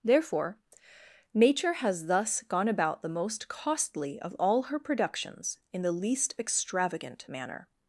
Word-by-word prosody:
Therefore 275 +8 +3 0.8
nature 275 +10 +6
has 195 - -1
thus 190 +7 +2
gone 190 -3 +1
about 175 -8 +1
the 160 - -5
most 170 +7 -3
costly 300 - -2
of 170 - -9
all 210 +8 +4
her 300 +3 -4
productions 295 -1 -2
in 185 - -4
the 175 -1 +1
least 240 +10 +1
extravagant 180 -7 -1
manner. - - -10
215 Hz, 135 wpm, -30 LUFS, 180-270 Hz, 0.8 s, nature